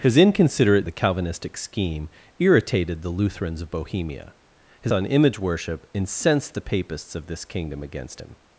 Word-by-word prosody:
His 130 0 +4
inconsiderate 160 - +6
the 85 - -7
Calvinistic 90 -1 -2
scheme 80 -5 -5 0.3
irritated 90 - +3
the 90 - -6
Lutherans 85 -3 -3
of 80 - -13
Bohemia, 80 -3 -7 0.5
his - - 0
on 95 +1 +1
image 140 -2 +4
worship 85 -4 -4
incensed 130 - +1
the - - -5
Papists 90 -6 -5
of 80 -3 -9
this 85 -1 -9
kingdom 75 -5 -7
against 70 - -11
him. - - -17
90 Hz, 155 wpm, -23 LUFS, 80-105 Hz, 0.5 s, inconsiderate